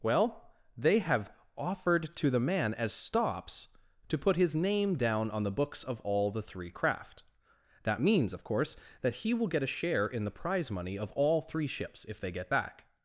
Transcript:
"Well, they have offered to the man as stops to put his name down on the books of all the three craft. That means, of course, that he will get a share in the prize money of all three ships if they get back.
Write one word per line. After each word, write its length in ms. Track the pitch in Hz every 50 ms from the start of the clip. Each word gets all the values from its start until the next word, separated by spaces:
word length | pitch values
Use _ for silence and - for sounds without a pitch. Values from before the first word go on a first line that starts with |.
"Well, 480 | - 110 120 160 214 240 - - - - _ _ _ - _
they 220 | 120 117 156 190 226
have 320 | 185 165 143 113 98 - - - - _ _
offered 600 | - 135 170 196 - - 175 170 170 160 151 -
to 160 | - - 143
the 80 | 127 120
man 340 | 120 151 190 185 131 107 110
as 180 | - 117 107
stops 760 | - - - - - 226 233 131 92 95 - - - - - - _ - - _ _ _ -
to 100 | - -
put 180 | 147 - 202 185
his 200 | 165 180 160 143
name 400 | 156 175 196 208 208 202 202 185
down 340 | 127 120 113 110 107 110 110
on 140 | 110 107 104
the 80 | 101
books 320 | 98 120 143 143 - - -
of 180 | 131 123 117
all 300 | - 101 101 101 101 104
the 100 | 101 113
three 300 | 104 - - 92 87 87
craft. 520 | - - - 156 117 - - - - - - - _ _ _ _ _ _ _ _ _ - _
That 180 | 110 107 95
means, 340 | 127 190 226 180 120 -
of 100 | 92 -
course, 340 | - - 113 110 151 - - - - - - -
that 240 | - 123 - - -
he 80 | 220
will 140 | 240 226 233
get 160 | 175 170 147
a 100 | 135 127
share 340 | - - - 175 160 107 104
in 180 | 107 - 117 104
the 60 | 104
prize 400 | - - - 170 190 185 160 -
money 260 | 104 90 87 90 98
of 140 | 98 107 101
all 280 | - - 143 151 165 160
three 260 | 147 - - 160 156
ships 380 | 135 - - 104 - - - -
if 120 | - 107 -
they 120 | - 92
get 200 | 87 90 92 -
back. 380 | 139 127 101 - - - _ _ _ _